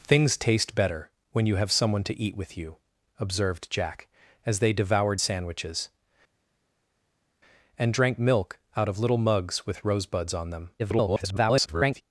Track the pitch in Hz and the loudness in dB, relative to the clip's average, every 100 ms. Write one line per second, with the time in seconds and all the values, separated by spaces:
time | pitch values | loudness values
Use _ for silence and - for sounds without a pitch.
0 | - 147 147 - - 110 - - 95 80 | 4 4 4 2 2 2 2 0 0 -2
1 | - _ _ 110 110 98 101 - 113 104 | -12 _ _ 0 2 2 0 0 0 0
2 | 95 - 107 92 90 - 78 - _ _ | -4 -4 -4 -4 -10 -10 -12 -14 _ _
3 | _ - 101 92 95 87 - - 85 - | _ -8 -6 0 -2 -2 -6 -4 -4 -8
4 | - _ - _ - 98 113 107 98 104 | -20 _ -20 _ -4 0 2 2 2 2
5 | 104 98 - 95 87 85 - 82 - _ | 2 0 -2 -4 -6 -8 -8 -8 -10 _
6 | _ _ _ _ _ _ _ _ _ _ | _ _ _ _ _ _ _ _ _ _
7 | _ _ _ _ _ _ _ - 117 113 | _ _ _ _ _ _ _ -2 0 4
8 | 127 113 120 120 92 - _ - 104 98 | 2 2 2 2 0 -12 _ -2 -2 0
9 | 120 120 110 104 90 - - 95 104 101 | 0 2 4 2 0 -6 -6 -4 -2 -2
10 | 92 90 85 87 85 82 87 _ 107 120 | -2 -4 -4 -6 -6 -10 -12 _ -2 0
11 | 101 101 95 101 110 135 - 85 135 131 | 2 0 -2 0 2 2 0 0 0 -2
12 | _ | _